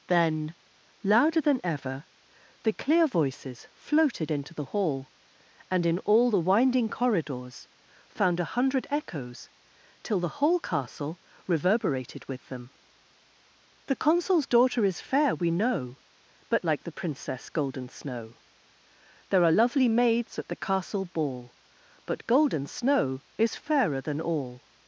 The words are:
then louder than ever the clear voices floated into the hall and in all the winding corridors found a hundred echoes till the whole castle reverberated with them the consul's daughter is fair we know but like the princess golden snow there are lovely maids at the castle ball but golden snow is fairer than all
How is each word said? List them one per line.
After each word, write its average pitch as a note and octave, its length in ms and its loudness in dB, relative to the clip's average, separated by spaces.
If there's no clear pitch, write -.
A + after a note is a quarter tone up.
then D#3+ 480 2
louder C4 380 2
than C#4+ 220 2
ever C#3 420 -4
the A3 100 0
clear D#4+ 340 2
voices C3+ 680 -2
floated D4 580 0
into C#3+ 220 -4
the D3 120 -4
hall D3 460 -2
and F3+ 160 0
in E3+ 140 2
all A#3 320 4
the G3+ 80 2
winding A3+ 500 2
corridors D3 800 -4
found F3+ 300 0
a E3+ 120 -4
hundred C4 380 0
echoes C3+ 600 -6
till G3+ 160 0
the E3+ 220 -4
whole E4 180 2
castle D3 600 -4
reverberated D#3 800 0
with C3 220 -8
them B2 220 -10
the C4+ 100 0
consul's E4+ 520 2
daughter B3 360 4
is F#3+ 180 0
fair C4+ 340 0
we E3 160 0
know E3+ 480 -2
but - 160 0
like D#3+ 200 0
the E3 120 -8
princess C#3 540 -6
golden C3 380 -4
snow A#2+ 500 -10
there F3+ 160 4
are E3 80 6
lovely A#3+ 400 4
maids A#3 480 0
at - 100 -8
the F3 80 -6
castle F#3+ 480 -2
ball C3 520 -4
but - 220 -6
golden A3+ 380 2
snow D3+ 560 -2
is A3+ 200 0
fairer G3+ 440 0
than C#3+ 200 -4
all C3+ 500 -6